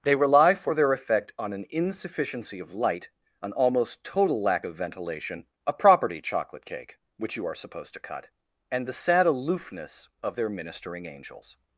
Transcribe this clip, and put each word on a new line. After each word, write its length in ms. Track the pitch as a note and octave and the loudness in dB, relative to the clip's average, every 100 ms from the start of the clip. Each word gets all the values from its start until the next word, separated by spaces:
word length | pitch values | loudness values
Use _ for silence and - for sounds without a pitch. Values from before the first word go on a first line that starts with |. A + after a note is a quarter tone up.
They 120 | C#3+ | 4
rely 400 | C#3 C#3 C#3+ E3 | 4 6 8 8
for 180 | G3 - | 4 -2
their 200 | D#3 C#3+ | 2 2
effect 380 | C3 - G#2+ G#2 - | 2 0 0 0 -8
on 160 | G#2 | -6
an 120 | G2+ - | -6 -6
insufficiency 880 | D#3+ F3+ F#3 - - C3+ B2+ A2 F#2+ | -2 -2 -2 -6 -4 -4 -4 -8 -8
of 140 | E2+ | -10
light, 380 | F#2+ A#2 F2+ - _ _ _ | -2 -2 -2 -10 _ _ _
an 100 | G#2 | -8
almost 500 | A2 B2+ B2 A#2 - | 0 2 4 0 -4
total 380 | - F#3+ F#3+ A#2+ | -4 0 2 2
lack 240 | G2+ F2+ | 2 0
of 120 | F#2 | -2
ventilation, 720 | E2 F2 F#2 E2+ D#2 - E2+ - _ - | -6 -8 -6 -8 -6 -8 -10 -14 _ -6
a 60 | |
property 480 | - G#3 F3+ A#2 E2 | 6 8 8 4 -4
chocolate 440 | - F#2 D#2 - | -4 -4 -4 -12
cake 340 | - C#2+ B1 - _ _ | -12 -12 -12 -20 _ _
which 180 | G#2+ | -8
you 100 | - | -4
are 100 | F2 | -6
supposed 380 | D#2+ - E2+ D2 | -8 -10 -12 -12
to 60 | - | -16
cut, 300 | - C#2+ - _ _ _ _ | -12 -12 -14 _ _ _ _
and 160 | B2+ B2+ | -6 -4
the 60 | |
sad 340 | B2 - F3 F3 | -2 4 6 4
aloofness 840 | C3 C#3 F#3 - F2+ D2+ - - _ | 2 -2 -4 -4 -12 -10 -10 -12 _
of 140 | G#2+ F2+ | -6 -2
their 120 | A2 | -4
ministering 560 | G2 E2 - F#2 F2 | -4 -8 -10 -10 -10
angels. 520 | F2 C#2+ C2+ C2 - - _ | -12 -14 -18 -16 -18 -20 _